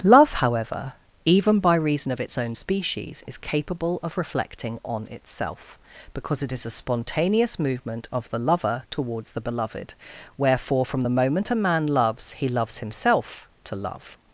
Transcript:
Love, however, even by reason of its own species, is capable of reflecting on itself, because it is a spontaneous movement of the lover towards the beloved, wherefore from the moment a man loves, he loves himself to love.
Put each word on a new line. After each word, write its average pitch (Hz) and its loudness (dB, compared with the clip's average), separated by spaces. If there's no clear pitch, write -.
Love, 254 8
however, 120 -2
even 196 6
by 180 4
reason 151 0
of 123 -4
its 110 -2
own 117 -4
species, - -2
is - -6
capable 170 -4
of 165 -6
reflecting 123 -4
on 110 -6
itself, - -4
because - -4
it 131 -4
is 117 2
a 113 -2
spontaneous 180 0
movement 127 -4
of 123 -6
the 117 -4
lover 127 0
towards 117 -6
the - -6
beloved, 117 -6
wherefore 131 2
from 127 -2
the 120 0
moment 135 2
a 247 0
man 175 0
loves, 120 2
he 135 -2
loves 120 0
himself - 0
to - -4
love. 95 -10